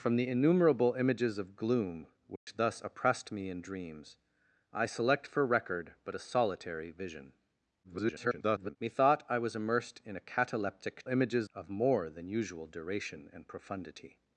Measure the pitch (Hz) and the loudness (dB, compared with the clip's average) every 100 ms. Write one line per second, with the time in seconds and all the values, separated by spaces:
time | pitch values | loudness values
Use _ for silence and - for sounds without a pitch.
0 | 123 120 123 127 147 180 170 123 123 123 | 2 2 2 4 4 6 6 6 4 4
1 | 127 117 120 104 92 101 110 123 95 82 | 2 4 0 0 -8 -4 2 2 2 -4
2 | 76 _ _ - - - 113 - 95 - | -12 _ _ -14 -12 -2 -2 -2 -12 0
3 | 127 127 - 104 95 90 87 95 85 78 | 2 2 -4 -6 -6 -8 -8 -8 -8 -12
4 | 71 - _ _ _ _ _ 107 113 - | -18 -20 _ _ _ _ _ -2 -2 0
5 | 120 139 - 147 135 117 - 90 82 - | 2 2 0 0 2 2 0 -6 -6 -12
6 | - 95 - 123 113 90 90 82 82 82 | -10 -10 -2 2 2 0 -8 -8 -8 -10
7 | 95 78 67 _ _ _ _ _ 92 87 | -10 -10 -16 _ _ _ _ _ -12 -2
8 | 110 - - 78 107 107 95 - 117 - | -2 0 -4 0 0 0 -2 -6 -6 4
9 | 135 147 - 120 117 107 107 117 - - | 6 6 0 -2 0 -2 0 0 -2 -16
10 | 113 95 - - 123 117 98 - - - | -12 -12 -4 0 0 0 -2 -4 -10 -8
11 | - 127 123 120 104 101 87 101 127 120 | -2 2 4 2 -2 -10 -8 0 2 2
12 | 80 80 87 110 98 85 80 82 80 101 | 0 -8 -4 -2 -2 -6 -10 -10 -4 -4
13 | - 80 73 85 80 90 - 98 80 - | -6 -12 -16 -20 -14 -16 -8 -8 -8 -14
14 | 76 _ _ | -20 _ _